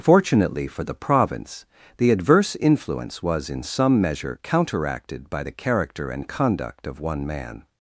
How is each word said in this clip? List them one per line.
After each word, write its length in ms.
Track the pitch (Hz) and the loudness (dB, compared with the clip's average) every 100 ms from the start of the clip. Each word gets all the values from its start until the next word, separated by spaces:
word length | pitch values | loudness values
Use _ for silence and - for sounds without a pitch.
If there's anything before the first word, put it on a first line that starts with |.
Fortunately 640 | - 190 185 120 85 71 69 | 6 6 6 4 4 0 -8
for 160 | - | -8
the 120 | - | -8
province, 720 | - - 139 101 58 - - _ _ - - | -8 0 2 2 -2 -12 -18 _ _ -20 0
the 120 | 120 | 2
adverse 460 | 104 87 180 202 | 2 6 4 4
influence 680 | - 156 151 - 65 60 - | 0 2 2 0 -6 -6 -6
was 300 | 87 80 69 | -4 -2 -4
in 100 | 67 | -8
some 400 | - - 131 123 | -6 0 4 4
measure 380 | 90 73 67 62 | 2 -2 -8 -10
counteracted 880 | - 160 175 95 73 64 - 65 67 | -2 0 0 -2 -4 -6 -10 -14 -8
by 140 | 73 | -8
the 100 | 71 | -8
character 580 | - 127 113 80 - 69 | -6 -2 0 -2 -6 -6
and 160 | 65 | -6
conduct 640 | 67 - 131 85 60 - 76 | -8 -2 0 0 -4 -10 -12
of 140 | 67 | -8
one 260 | 80 76 71 | -6 -4 -6
man. 360 | 73 60 57 _ _ | -6 -10 -14 _ _